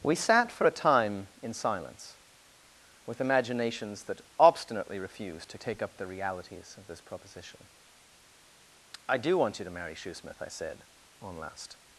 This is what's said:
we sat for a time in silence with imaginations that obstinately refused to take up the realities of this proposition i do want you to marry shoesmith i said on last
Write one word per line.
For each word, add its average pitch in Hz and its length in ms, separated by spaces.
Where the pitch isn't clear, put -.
we 151 120
sat 233 360
for - 140
a 160 60
time 107 560
in 117 100
silence 87 640
with 117 140
imaginations 120 840
that - 180
obstinately 120 600
refused 95 520
to - 80
take 110 240
up - 160
the 98 80
realities 92 720
of 98 100
this 85 140
proposition - 680
i 131 100
do 151 180
want 127 240
you 101 40
to 90 60
marry 87 240
shoesmith - 460
i - 80
said - 380
on 95 160
last - 400